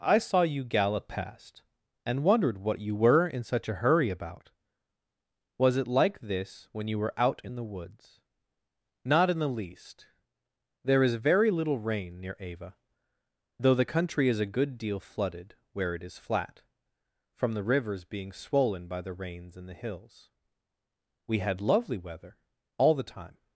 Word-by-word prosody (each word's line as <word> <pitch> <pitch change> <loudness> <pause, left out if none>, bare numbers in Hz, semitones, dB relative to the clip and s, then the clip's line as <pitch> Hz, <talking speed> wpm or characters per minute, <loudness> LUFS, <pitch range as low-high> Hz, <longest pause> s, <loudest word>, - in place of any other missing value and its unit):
"I 210 - +6
saw 195 -4 +3
you 145 -5 0
gallop 105 -4 0
past, - - -10 0.5
and 125 +4 -1
wondered 180 - +4
what 105 +2 -2
you 105 0 -4
were 120 +11 +6
in 130 -7 -6
such 120 -1 -3
a 110 - -2
hurry 155 - +4
about. 90 -3 -9 1.1
Was 130 0 +5
it 135 -2 0
like 135 +11 +3
this 95 -3 -7
when 110 0 -7
you 110 0 -2
were 105 +1 -2
out 125 +3 +2
in - - -10
the 120 -3 -7
woods?" 90 -4 -14 0.8
"Not 160 +7 +5
in 180 - +1
the 155 -2 0
least. 105 -8 -9 0.8
There 135 +1 +5
is 120 -1 +1
very 215 +7 +6
little 160 -5 0
rain 105 -6 -5
near 95 0 -8
Ava; 90 -3 -12 0.8
though 130 +1 +6
the 125 0 0
country 160 -5 +2
is 120 -4 +2
a 100 -2 -3
good 135 -1 0
deal 105 -3 -4
flooded, 95 -2 -6 0.2
where 95 -3 -2
it 85 - -7
is 90 -1 -13
flat, - - -4 0.7
from 120 -2 -2
the 105 -2 -4
rivers 110 -5 0
being 95 +1 -9
swollen 105 -7 0
by 90 0 -6
the 95 +1 -8
rains 90 -1 -11
in 90 0 -14
the 90 -1 -15
hills. - - -11 1.0
We 110 -1 0
had 95 -1 -2
lovely 200 - +2
weather, 85 -2 -14 0.4
all 160 - +7
the 130 - -6
time." - - -15
110 Hz, 170 wpm, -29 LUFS, 95-135 Hz, 1.1 s, all